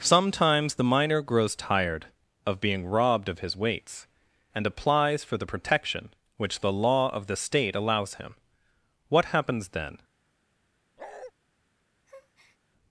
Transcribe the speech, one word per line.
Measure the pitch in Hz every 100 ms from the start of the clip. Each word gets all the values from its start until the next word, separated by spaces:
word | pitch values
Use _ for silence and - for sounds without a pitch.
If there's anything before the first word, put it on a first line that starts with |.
Sometimes | - 170 196 - 160 151 147
the | -
miner | 123 131 151 156
grows | 139 120 107
tired | - - 98 90 80 - _ _ _ -
of | 98
being | 107 95 90
robbed | 107 123 113 98
of | 85
his | 110
weights, | 92 110 98 - - - _ _ _ _
and | 214
applies | 208 - 147 147 147 147
for | - 110
the |
protection | - 92 - 151 - - 107 _ _ -
which | 104 -
the | 101
law | 98 117 131 131
of | - 101
the |
state | 95 - 147 107
allows | 101 107 110 98
him. | - - - _ _ _ _ _ _ _
What | 151 170
happens | 160 143 120 98
then? | - 73 - _ _ _ _ _ _ _ _ _ _ - - 508 _ _ _ _ _ _ _ _ 539 _ _ _ _ _ _ _